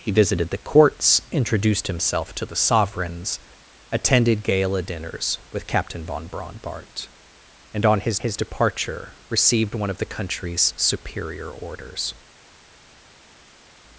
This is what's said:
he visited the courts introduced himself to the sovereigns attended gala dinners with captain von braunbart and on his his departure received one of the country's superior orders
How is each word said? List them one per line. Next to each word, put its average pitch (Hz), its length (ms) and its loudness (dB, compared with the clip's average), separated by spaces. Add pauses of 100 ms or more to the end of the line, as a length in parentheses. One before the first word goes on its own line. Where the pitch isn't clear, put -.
he - 80 -2
visited 98 400 4
the - 80 -2
courts - 640 4 (100)
introduced 107 540 2
himself 85 480 -2
to - 120 -6
the - 100 -12
sovereigns 92 840 0 (520)
attended 117 500 4
gala 95 400 2
dinners 82 560 -6 (140)
with - 160 -6
captain 85 400 -2
von 78 200 -6
braunbart 85 800 -10 (640)
and 107 140 -2
on 107 140 6
his 104 180 -2
his 110 180 -2
departure - 800 -2 (160)
received 113 460 2
one 101 160 -2
of 90 60 -6
the - 140 -4
country's - 640 -2
superior 82 720 -4
orders - 680 -10 (1800)